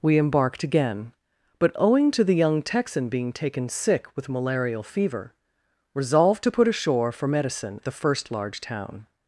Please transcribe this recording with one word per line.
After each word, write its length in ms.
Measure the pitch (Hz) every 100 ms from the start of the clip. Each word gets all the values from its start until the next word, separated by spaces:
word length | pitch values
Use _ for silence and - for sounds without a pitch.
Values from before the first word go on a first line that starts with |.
We 160 | 156 151
embarked 460 | 147 143 127 -
again, 500 | 147 160 131 104 117 _ _ _ _ _
but 120 | 170
owing 340 | - 202 262 294
to 120 | 277
the 100 | 196
young 300 | 175 160 156
Texan 440 | - 240 247 151 123
being 240 | 123 123
taken 380 | - 147 135 123
sick 380 | - - 165 -
with 140 | - 135
malarial 520 | 127 127 131 123 113
fever, 520 | 104 - 196 113 117 _ _ _ _ _ _
resolved 500 | 139 131 151 175 214
to 80 | 247
put 160 | - 233
ashore 440 | - 160 123 117
for 160 | - 139
medicine 540 | 147 135 - 107 104
the 60 | 139
first 380 | - 156 139 -
large 320 | 113 101 -
town. 460 | - 110 98 101 107 _